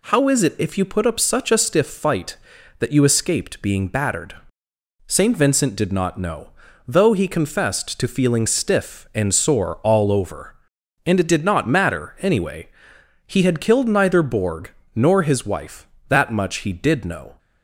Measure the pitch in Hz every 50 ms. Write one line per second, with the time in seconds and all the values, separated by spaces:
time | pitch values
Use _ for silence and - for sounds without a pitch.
0 | _ - - 233 277 269 269 240 185 151 - - - - - 196 190 190 - 214
1 | 214 240 226 - - - - 247 - - 226 220 - - - 160 135 - - -
2 | - 151 131 92 82 - - - _ - - - - - _ _ - - 147 147
3 | 143 143 - - - - 170 113 85 - - - - 101 98 95 95 90 - 131
4 | 143 127 - 85 80 - - - - - _ _ _ _ _ _ _ _ _ _
5 | _ - - - 190 233 240 170 143 139 139 - 147 131 101 104 107 85 98 95
6 | 92 90 - - 92 85 80 73 - - _ - - - - _ _ - 123 170
7 | 208 226 226 180 196 185 - 170 156 - - 208 185 101 95 - - - - -
8 | 127 120 - - 127 123 120 117 113 - - - - - 196 131 - - - -
9 | - - - 110 107 101 95 - - - 147 110 90 82 82 - - 107 110 107
10 | 104 101 101 101 90 - 80 67 - - - _ _ _ _ _ _ _ _ _
11 | _ 160 180 185 170 165 170 156 151 196 208 143 - 110 139 185 196 147 92 78
12 | 76 - - - - 196 170 104 82 71 69 80 - - _ _ - - - -
13 | _ _ _ _ _ _ - 196 175 185 175 147 - - 226 269 269 226 208 202
14 | 196 185 180 175 160 127 123 104 90 90 80 82 - - _ - _ _ _ 110
15 | 120 160 190 196 160 151 143 123 - 101 98 76 73 - - - - _ _ -
16 | _ - 135 139 - - 113 104 98 95 - - - 104 92 87 - 143 160 127
17 | 92 85 82 76 65 - - _ _ _ _ _